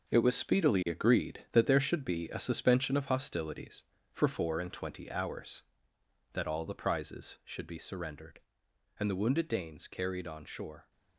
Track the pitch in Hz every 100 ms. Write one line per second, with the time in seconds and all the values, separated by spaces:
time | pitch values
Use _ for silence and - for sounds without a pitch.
0 | _ 120 120 - - 196 165 95 87 82
1 | 113 117 76 - - 117 113 139 135 160
2 | 135 85 82 - - 120 - 123 - 139
3 | 135 131 - 85 80 - - - _ _
4 | _ - 143 - 82 80 90 - 80 -
5 | - 92 90 76 - - _ _ _ _
6 | _ _ _ 90 80 78 80 - 98 80
7 | 76 - - - - - 80 82 - 92
8 | 82 76 80 - _ _ _ _ _ -
9 | 104 95 110 147 160 104 82 76 - -
10 | 92 92 85 78 - - 92 76 _ _
11 | _